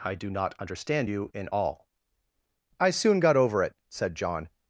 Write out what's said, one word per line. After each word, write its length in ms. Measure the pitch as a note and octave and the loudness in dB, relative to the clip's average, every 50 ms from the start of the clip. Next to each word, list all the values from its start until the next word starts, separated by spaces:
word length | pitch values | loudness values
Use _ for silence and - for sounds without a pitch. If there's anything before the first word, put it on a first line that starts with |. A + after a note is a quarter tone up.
| - | -6
I 120 | F#2+ G2 | -6 -6
do 140 | F2 G#2 G2+ | -6 -8 -6
not 260 | F#2+ F#2+ F#2+ F#2 - - | -4 -2 -4 -4 -4 -8
understand 520 | G2+ F#2 F#2 - - - D3 D3+ B2+ | -10 -10 -10 -10 -6 -4 -2 -2 -2
you 240 | G#2 G2+ G2+ G2+ - - | -2 -4 -6 -6 -8 -8
in 140 | G#2+ F#2+ - | -10 -8 -4
all." 360 | - G#2 F#2+ D2+ C#2+ - _ _ _ _ _ _ _ _ _ _ _ _ _ _ _ _ _ _ _ _ | -2 -2 -2 -2 -4 -6 _ _ _ _ _ _ _ _ _ _ _ _ _ _ _ _ _ _ _ _
"I 100 | F3+ F#3+ | 0 0
soon 300 | F3 - - A3 G#3 F#3 | 0 2 2 4 4 6
got 180 | E3+ D#3+ D3 | 6 6 6
over 260 | C3+ C3 A#2 G#2 G2+ F2+ | 6 4 4 4 0 0
it," 100 | D2 _ _ _ _ | 0 _ _ _ _
said 260 | - - A2+ F#2 E2 | -6 -4 -4 -4 -2
John. 340 | - G2 F2 F2 D#2+ D#2+ D#2+ _ _ _ | -4 -4 -4 -4 -4 -8 -10 _ _ _